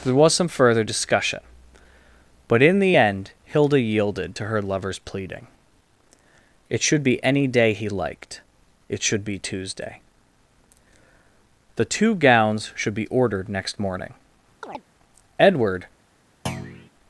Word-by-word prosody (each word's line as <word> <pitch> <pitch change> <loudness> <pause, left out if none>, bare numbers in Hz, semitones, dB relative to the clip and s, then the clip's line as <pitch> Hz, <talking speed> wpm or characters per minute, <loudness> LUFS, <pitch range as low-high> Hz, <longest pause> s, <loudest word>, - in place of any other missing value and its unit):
There 130 -1 0
was 155 +3 +6
some 185 +1 +2
further 120 -7 +3
discussion; 110 +1 -1 1.1
but 115 +3 +4
in 175 +7 +6
the 185 -4 +4
end 100 -6 +2 0.2
Hilda 145 -2 +2
yielded 105 -5 -3
to 110 - -8
her 110 +1 -3
lover's 95 -1 -6
pleading. 95 -2 -12 1.2
It - - -4
should 155 -2 +3
be 125 -3 0
any 140 +1 +2
day 120 -4 +3
he 110 0 -7
liked 95 -3 -9 0.5
it - - -7
should 110 -3 0
be 100 -3 -7
Tuesday. 95 +1 -10 1.7
The 115 - -1
two 215 - +1
gowns 110 - +4
should 115 - -4
be 105 0 -6
ordered 110 -7 -1
next 100 +5 -6
morning. 95 -2 -7 1.3
Edward 90 -1 +3
110 Hz, 125 wpm, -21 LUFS, 100-130 Hz, 1.7 s, was